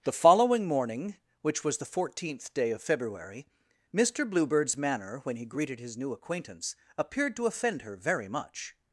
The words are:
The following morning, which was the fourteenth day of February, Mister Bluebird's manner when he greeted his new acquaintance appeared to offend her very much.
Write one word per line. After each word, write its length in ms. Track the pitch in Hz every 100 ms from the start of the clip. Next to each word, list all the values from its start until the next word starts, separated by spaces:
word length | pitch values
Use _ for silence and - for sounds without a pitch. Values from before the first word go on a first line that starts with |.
The 200 | - -
following 420 | 165 190 247 240
morning, 520 | 190 139 120 117 196 196 _ _
which 200 | 151 151
was 140 | 151 131
the 80 |
fourteenth 680 | 135 - 160 - 165 131 -
day 160 | - 117
of 100 | 117
February, 640 | - 147 120 95 90 110 - _ _ _ _
Mister 340 | 180 233 -
Bluebird's 520 | 254 185 147 151 139 131
manner 420 | 143 123 95 123
when 100 | 135
he 100 | 117
greeted 360 | 117 127 147 123
his 160 | 120 113
new 160 | 135
acquaintance 640 | 113 - 175 143 87 - - _ -
appeared 380 | 202 262 285
to 120 | 226 233
offend 360 | - 240 160
her 140 | 107 98
very 320 | 113 175 98
much. 480 | 135 - - - _ _